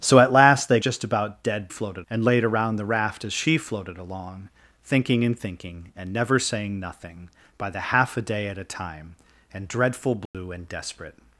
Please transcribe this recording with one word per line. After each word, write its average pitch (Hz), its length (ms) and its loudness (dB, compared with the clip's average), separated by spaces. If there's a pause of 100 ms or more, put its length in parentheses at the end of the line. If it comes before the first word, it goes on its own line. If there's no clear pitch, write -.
So - 160 6
at 127 160 8
last 139 340 8
they 120 120 6
just 120 240 -2
about 104 400 -2
dead 104 260 -4
floated, 92 420 -8
and 113 140 -2
laid 123 200 4
around 110 320 2
the 104 100 -4
raft 107 400 -2
as 101 80 -6
she 160 240 0
floated 90 400 -6
along, 92 520 -12 (360)
thinking 127 380 2
and 120 140 0
thinking, 87 580 -12
and 92 180 -10
never 120 240 2
saying 104 420 -4
nothing, 87 500 -14 (280)
by 101 140 -6
the 95 80 -8
half 127 380 2
a 117 40 -2
day 104 260 -4
at 98 120 -8
a 95 40 -10
time, 82 520 -12 (360)
and 98 160 -12
dreadful 123 460 0
blue 92 380 -10
and 87 180 -12
desperate. 82 460 -12 (240)